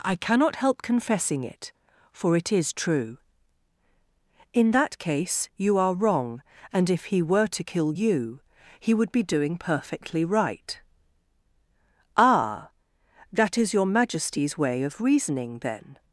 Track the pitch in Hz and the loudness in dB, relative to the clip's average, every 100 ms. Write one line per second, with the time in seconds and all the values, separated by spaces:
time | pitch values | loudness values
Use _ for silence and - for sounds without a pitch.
0 | 190 180 - 233 311 - 269 - - 240 | -4 -4 0 2 2 2 0 0 0 -2
1 | - 208 - 143 123 - - _ _ _ | 0 -2 0 -4 -4 -10 -18 _ _ _
2 | _ - 180 170 170 202 156 - - 151 | _ -4 2 2 2 0 0 -4 0 0
3 | 113 117 _ _ _ _ _ _ _ _ | -2 -10 _ _ _ _ _ _ _ _
4 | _ _ _ _ _ 240 226 254 302 - | _ _ _ _ _ 2 4 4 0 -4
5 | 165 143 180 - - - 196 202 185 180 | -4 -2 -2 -4 -6 -2 0 2 2 2
6 | 220 165 123 120 _ - - 190 180 175 | 0 0 -2 -8 _ -20 -4 0 2 0
7 | - 185 165 190 214 - - 175 156 160 | 0 -2 2 2 2 -4 -6 -2 -2 0
8 | 220 165 113 127 _ _ - - - 220 | 0 0 -2 -10 _ _ -20 -6 0 2
9 | 226 247 196 151 147 175 - 151 - - | 2 0 0 0 0 -4 -2 -2 -2 -12
10 | - 165 165 214 160 101 - - _ _ | -6 -4 0 0 0 -4 -14 -16 _ _
11 | _ _ _ _ _ _ _ _ _ _ | _ _ _ _ _ _ _ _ _ _
12 | _ - 247 208 110 107 151 _ _ _ | _ 4 6 4 0 -6 -14 _ _ _
13 | _ _ - 196 214 233 214 208 190 214 | _ _ -6 0 0 0 0 2 2 2
14 | 240 165 - - 143 - 139 123 139 - | 0 -2 -4 -4 -4 0 0 0 -4 -2
15 | 247 285 - 135 120 117 127 107 - 139 | 0 2 0 -4 -6 -8 -8 -8 -14 -20
16 | _ | _